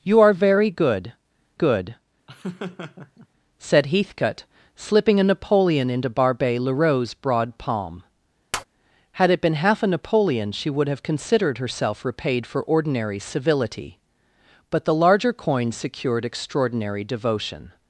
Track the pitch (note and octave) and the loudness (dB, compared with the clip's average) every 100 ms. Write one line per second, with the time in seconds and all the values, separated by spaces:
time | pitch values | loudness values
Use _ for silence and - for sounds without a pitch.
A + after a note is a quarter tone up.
0 | F#3+ A3 G#3+ F#3 G3 G3 G#3+ F3 D3+ G2 | 4 8 8 6 4 4 2 2 0 0
1 | F#2 _ _ _ _ - D#3+ G#2+ F#2 A#2 | -4 _ _ _ _ -2 2 2 -2 -14
2 | _ _ - - F#3+ F3+ F#3 F#3 D#3+ - | _ _ -20 -14 -14 -10 -12 -12 -16 -16
3 | D3 _ - _ _ _ - D#3 C#3 F#3 | -20 _ -20 _ _ _ 2 2 4 -2
4 | G3 - A#2+ - - _ _ - - G#3 | -2 -2 -4 -4 -20 _ _ -20 0 2
5 | G#3 G3+ F#3+ F#3+ - G3+ F#3 D3+ B2+ B2 | 4 4 4 2 2 2 4 2 0 -2
6 | B2 A2+ C3 B2 C3 A#2+ B2+ C3 D#3+ C3 | -2 0 0 2 -2 0 -2 0 2 2
7 | A#2+ - C#3 A#2 A#2 - - A2 F2+ F2 | -2 -6 -2 -2 -2 -6 -4 -4 -4 -12
8 | _ _ _ _ _ - - _ _ _ | _ _ _ _ _ -10 -10 _ _ _
9 | _ - F3+ F3+ E3+ D3+ F#3+ G#3+ G#3 E3+ | _ 0 2 2 0 0 0 0 0 -2
10 | - A3 G3 A#2 G#2 G2+ D#3 C#3+ C#3+ C#3 | 0 0 2 -2 -4 -6 -4 -2 -2 -4
11 | - D3+ - A3+ F3 A#2+ B2 - A#2+ G#2+ | -4 -6 0 0 0 -4 -8 -4 -4 -4
12 | C3 - D3+ B2 A2+ C#3 - D#3+ D3+ B2+ | -8 -6 -4 -4 -4 -8 0 0 0 -4
13 | G#2+ G2+ - D3+ C3 C#3+ A#2 - C#2+ - | -4 -8 -8 -4 0 0 -2 -6 -14 -18
14 | _ _ _ _ _ _ _ D#3+ - D#3+ | _ _ _ _ _ _ _ -2 0 4
15 | E3+ G3+ B3 A3+ - C3 A#2 - D3 - | 4 4 2 -2 -2 -2 -2 -6 -10 -6
16 | C3+ A#2 A#2 - - D3+ B2 A#2 G#2 G2+ | -4 -4 -4 -10 -6 -2 -2 -2 -4 -6
17 | G#2 A#2+ A#2 G#2+ - D#2 F2+ _ | -6 -4 -2 -2 -4 -12 -18 _